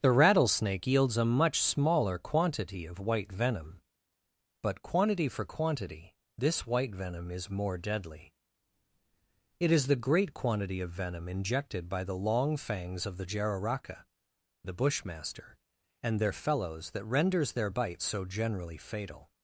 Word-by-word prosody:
The 130 - +7
rattlesnake 120 - +6
yields 135 -3 +4
a 115 0 +3
much 130 +8 +4
smaller 145 - +3
quantity 110 - -1
of 85 +1 -12
white 105 0 -1
venom, 95 -6 -2 0.8
but, - - -2
quantity 185 -4 +2
for - - -5
quantity, 100 - -4 0.2
this 150 +6 +2
white 125 -2 0
venom 90 -2 -7
is 90 +3 -7
more 100 -2 -2
deadly. 85 -5 -6 1.3
It 170 -1 +3
is 155 -5 +6
the 130 -4 +1
great 180 +8 +4
quantity 100 -6 -2
of 90 - -4
venom 90 -1 -6
injected 95 0 -2
by 95 +1 -3
the 95 0 -5
long 120 +10 +1
fangs 90 -7 -5
of 95 -3 -6
the 95 -1 -6
jararaca, 105 +4 -3 0.6
the 95 - -7
bushmaster, 90 - -3 0.4
and 115 -3 0
their 105 -2 +2
fellows 85 - -2
that 100 - -6
renders 150 +6 +2
their 110 -4 -1
bite 100 -3 -3
so 100 -3 0
generally 95 -4 -4
fatal. 105 +3 -9
105 Hz, 145 wpm, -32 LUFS, 90-130 Hz, 1.3 s, The